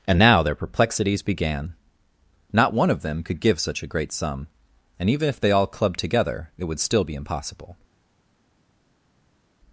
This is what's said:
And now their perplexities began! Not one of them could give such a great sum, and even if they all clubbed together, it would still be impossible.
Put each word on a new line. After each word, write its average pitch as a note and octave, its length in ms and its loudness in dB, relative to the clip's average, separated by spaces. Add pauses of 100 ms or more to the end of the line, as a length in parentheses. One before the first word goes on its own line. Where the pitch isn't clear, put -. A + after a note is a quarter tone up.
And F2+ 140 4
now G#2+ 240 8
their D2 120 0
perplexities - 680 -2
began! D#2+ 500 -4 (800)
Not A2+ 200 4
one C#3 160 2
of G#2 120 0
them D#2+ 220 -4
could E2 160 -6
give G#2 200 2
such - 240 -6
a - 40 -10
great D#2 240 -4
sum, C#2+ 360 -6 (520)
and F2+ 100 0
even D3 200 0
if C3 100 -6
they G2+ 120 2
all G2 160 4
clubbed - 320 -2
together, D#2+ 580 -2
it F2+ 80 -6
would D#2 140 -4
still G2+ 260 0
be D2+ 100 -8
impossible. D2 640 -10 (2000)